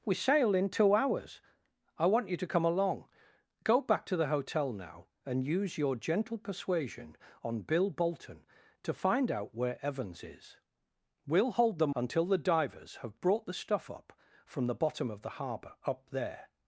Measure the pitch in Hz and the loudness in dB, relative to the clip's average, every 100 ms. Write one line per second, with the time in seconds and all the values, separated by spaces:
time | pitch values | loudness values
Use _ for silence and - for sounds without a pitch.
0 | - - - 302 233 185 190 - 208 208 | 0 0 4 4 4 4 2 4 6 6
1 | 269 147 - - _ _ _ _ _ - | 2 -2 -4 -18 _ _ _ _ _ 0
2 | 175 220 233 180 175 175 165 175 196 160 | 2 2 0 -4 0 2 2 2 0 -2
3 | - _ - _ _ _ - 247 - 214 | -10 _ -20 _ _ _ 2 2 4 0
4 | - 175 143 147 135 160 139 104 85 82 | 0 0 2 0 0 -2 -2 -4 -10 -14
5 | - _ - 131 131 180 202 - 143 123 | -20 _ -4 -2 0 0 -2 0 -2 0
6 | - 175 214 226 - 190 - 175 131 - | -2 -2 -2 -6 -8 -8 -2 -2 -2 -8
7 | - - - - 120 117 92 160 196 143 | -16 -18 -20 -10 -4 -4 0 0 0 0
8 | 170 170 - 85 _ _ _ _ - - | -2 -2 -12 -16 _ _ _ _ -6 -2
9 | 190 240 240 113 107 113 123 127 143 135 | 0 2 0 -2 -6 -2 -2 -2 -6 -4
10 | 101 82 85 - - - _ _ _ _ | -8 -8 -14 -16 -20 -20 _ _ _ _
11 | _ _ 139 165 247 208 233 165 151 135 | _ _ 0 2 2 4 2 4 2 2
12 | 120 165 175 190 160 165 135 82 71 - | 0 0 2 2 2 2 0 -6 -18 -12
13 | 113 - 180 220 226 185 - 208 - - | -12 -2 2 2 -2 -10 -2 -4 -2 -14
14 | - - _ _ _ - 123 117 156 - | -14 -20 _ _ _ -2 -2 2 -2 0
15 | 127 104 - - 131 113 - - - 131 | -6 -4 -10 -8 -6 -6 -10 -6 -4 -4
16 | _ 131 110 - - _ | _ -6 -4 -8 -18 _